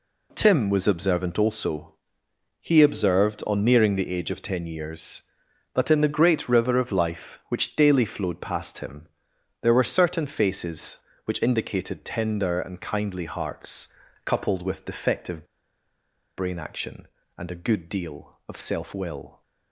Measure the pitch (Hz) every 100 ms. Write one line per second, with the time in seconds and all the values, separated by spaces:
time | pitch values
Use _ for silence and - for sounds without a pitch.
0 | _ _ _ - 107 165 101 98 104 85
1 | 95 87 87 85 107 - 90 78 78 _
2 | _ _ _ _ _ _ - 160 147 104
3 | 104 92 107 107 - 101 110 123 110 95
4 | 90 90 - 87 - 92 85 80 78 80
5 | - - _ _ _ _ _ - - 151
6 | 151 147 170 151 - 120 117 123 123 95
7 | 85 85 - - _ 117 - - 147 139
8 | 110 - 92 85 - 85 - - 65 73
9 | 85 _ _ _ _ _ 117 120 123 -
10 | 175 - 147 - 101 85 87 80 - -
11 | _ _ - 110 120 113 - 95 - 85
12 | - - 110 107 95 87 - 90 - 104
13 | 104 90 82 90 78 - - - - _
14 | - _ - 120 - 95 90 90 - -
15 | - 101 - 82 - _ _ _ _ _
16 | _ _ _ - 92 87 78 - - -
17 | - _ _ - 87 87 85 104 82 98
18 | 85 73 - _ - - - 92 - 98
19 | 90 71 71 _ _ _ _